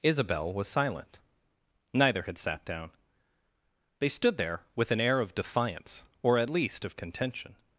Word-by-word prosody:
Isabel 105 - +2
was 100 +1 -3
silent; 140 +7 -1 0.7
neither - - +5
had - - -8
sat - - -4
down; 80 -1 -7 1.1
they 140 - +3
stood 240 - +3
there 85 +1 -2
with 115 -1 +1
an 120 - +2
air 130 +3 +5
of 95 -7 -3
defiance, 120 -7 -3 0.2
or 120 0 +5
at 115 +3 +2
least 175 +2 0
of - - -9
contention. 120 +9 -6
115 Hz, 155 wpm, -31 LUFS, 90-130 Hz, 1.1 s, neither